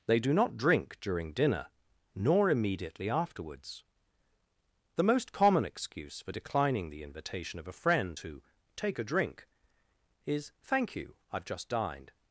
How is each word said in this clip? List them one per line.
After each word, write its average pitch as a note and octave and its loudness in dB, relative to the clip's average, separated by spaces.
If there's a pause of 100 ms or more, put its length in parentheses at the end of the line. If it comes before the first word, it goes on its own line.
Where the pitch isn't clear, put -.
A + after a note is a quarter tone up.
They A2+ 6
do B2+ 2
not F#3+ 2
drink A#2 2
during E2+ -2
dinner, A2+ 2 (480)
nor F3 4
immediately G2 0
afterwards. F#2 -6 (1120)
The E3 4
most A#3 4
common G3 6
excuse - -8
for - -10
declining C3+ 0
the D2+ -12
invitation E2+ -10
of E2+ -12
a F2+ -10
friend G#2+ 0
to D2+ -12 (340)
"take G#3 -4
a A#2 -4
drink," C3 -4 (800)
is D3 -4
"Thank C4+ -2
you, - -8 (140)
I've F#2 -6
just - -8
dined." D#2+ -4 (180)